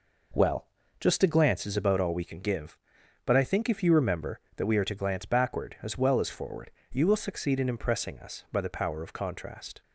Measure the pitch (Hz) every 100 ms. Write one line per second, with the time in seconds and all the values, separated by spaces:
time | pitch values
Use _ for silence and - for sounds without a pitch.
0 | _ _ _ - 90 71 _ _ _ _
1 | 180 - 175 160 147 90 104 101 101 95
2 | 90 85 85 85 104 90 76 - _ _
3 | _ _ - 127 131 202 233 208 175 160
4 | 117 85 76 - _ - 101 107 95 104
5 | 98 92 - 123 127 - - - 107 -
6 | 131 127 85 - 62 52 55 _ _ -
7 | 175 208 - - - 135 127 120 - 117
8 | - 65 60 - _ 104 92 - 90 78
9 | 80 - 95 92 - - - - _